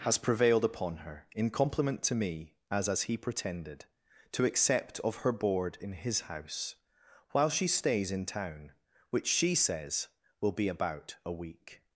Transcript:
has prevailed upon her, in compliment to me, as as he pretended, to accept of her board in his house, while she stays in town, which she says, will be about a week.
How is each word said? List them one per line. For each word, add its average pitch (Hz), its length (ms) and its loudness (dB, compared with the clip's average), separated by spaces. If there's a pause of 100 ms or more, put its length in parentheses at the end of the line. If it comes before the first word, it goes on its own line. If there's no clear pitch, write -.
has 113 160 2
prevailed 117 480 6
upon 87 320 -2
her, 78 380 -12
in 110 160 2
compliment 139 500 2
to - 140 0
me, 87 420 -2 (160)
as 101 180 0
as 95 140 0
he 113 140 -2
pretended, 87 680 -6 (460)
to 123 140 0
accept - 560 2
of - 260 -2
her 123 60 4
board 95 480 0
in 101 100 -8
his 107 300 -4 (120)
house, - 440 -10 (560)
while 147 160 4
she 175 180 0
stays 104 460 0
in 95 120 -2
town, 78 460 -8 (400)
which - 160 0
she 175 280 2
says, 78 520 -2 (320)
will 101 140 2
be 101 160 0
about 85 560 -4
a 87 80 -4
week. 82 480 -12 (140)